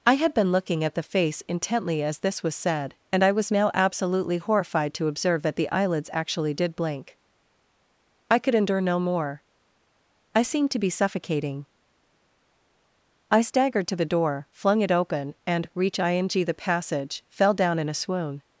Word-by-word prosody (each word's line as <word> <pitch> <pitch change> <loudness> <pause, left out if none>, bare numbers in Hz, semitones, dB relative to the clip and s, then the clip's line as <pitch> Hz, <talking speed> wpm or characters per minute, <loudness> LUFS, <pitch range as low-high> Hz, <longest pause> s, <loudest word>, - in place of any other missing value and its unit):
I 240 +2 +7
had 315 +3 +1
been 205 -7 +3
looking 180 -3 0
at 155 -1 -2
the 170 - -2
face 160 -3 0
intently 175 -2 -2
as 150 0 -2
this 195 0 -1
was 165 -2 -1
said, 150 -6 -1 0.2
and 190 0 +4
I 190 - +7
was 215 +1 0
now 205 0 +4
absolutely 185 -2 +1
horrified 170 -7 0
to 160 - -1
observe 165 +2 0
that 155 - -1
the 160 - 0
eyelids 175 -6 0
actually 160 -2 -2
did 175 +1 -1
blink. 155 -6 -6 1.1
I 230 +2 +6
could 255 -1 +1
endure 200 -3 +2
no 175 -1 +1
more. 165 -5 -2 0.9
I 220 - +5
seemed 280 +3 +1
to 250 - 0
be 195 -3 +1
suffocating. 155 -7 -2 1.6
I 220 +1 +6
staggered 240 -5 +1
to 195 - -2
the 170 -2 0
door, 150 -4 -1
flung 205 +2 +2
it 195 -2 +1
open, 155 -5 0
and, 170 -1 -1
reach 190 +1 0
ing 180 +1 +1
the 180 -3 0
passage, 165 -6 -2
fell 200 +1 +4
down 180 -4 +1
in 155 -2 -2
a 150 - -4
swoon. 155 -3 -3
175 Hz, 175 wpm, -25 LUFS, 160-195 Hz, 1.6 s, I